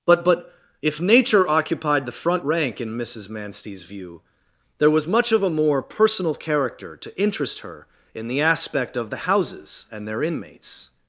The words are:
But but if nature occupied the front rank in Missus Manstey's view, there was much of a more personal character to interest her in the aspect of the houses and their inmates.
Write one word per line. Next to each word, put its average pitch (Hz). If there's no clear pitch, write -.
But 170
but 175
if 151
nature 196
occupied 147
the 123
front 175
rank 147
in 113
Missus 113
Manstey's 101
view, 92
there 151
was 156
much 220
of 202
a 185
more 151
personal 180
character 127
to -
interest 190
her 80
in 113
the 131
aspect 151
of 117
the 123
houses 135
and 104
their 110
inmates. 107